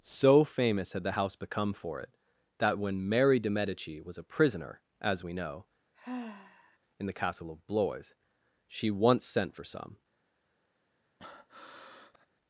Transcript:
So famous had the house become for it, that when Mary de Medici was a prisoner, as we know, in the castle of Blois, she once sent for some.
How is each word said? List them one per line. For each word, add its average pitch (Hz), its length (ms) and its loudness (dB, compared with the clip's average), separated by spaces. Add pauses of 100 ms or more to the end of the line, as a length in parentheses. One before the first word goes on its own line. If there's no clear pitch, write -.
So 139 420 6
famous 110 500 0
had 95 100 -4
the 95 100 -2
house 98 240 -2
become 104 380 -4
for 78 260 -8
it, - 160 -14 (440)
that 101 200 2
when 98 300 -2
Mary 131 280 4
de 107 120 0
Medici 98 500 -4
was 82 180 -14
a 82 60 -14
prisoner, 87 560 0 (220)
as 92 240 -2
we 85 100 -8
know, 85 320 -8 (1300)
in 101 80 -6
the 95 80 -4
castle 87 360 -6
of 80 160 -16
Blois, 90 460 -2 (560)
she - 220 -4
once 113 340 4
sent 98 300 -2
for 78 100 -14
some. - 360 -14 (2500)